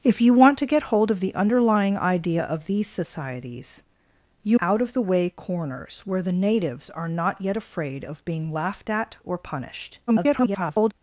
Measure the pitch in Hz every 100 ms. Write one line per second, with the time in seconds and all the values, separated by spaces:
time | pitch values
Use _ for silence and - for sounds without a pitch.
0 | 262 - 240 247 262 277 269 302 - 214
1 | 214 196 185 - 202 247 233 208 196 196
2 | 180 180 175 165 - 160 - 202 208 -
3 | 165 - 135 123 120 120 120 - _ _
4 | _ _ _ _ 208 233 175 214 240 262
5 | 196 185 175 - - 180 151 131 - -
6 | 196 185 180 180 196 226 165 123 - -
7 | 165 170 170 - 190 202 - - 147 135
8 | - 156 - 160 160 156 170 202 - 214
9 | 226 - - 180 - 139 123 - - -
10 | - 220 180 277 247 196 170 214 226 -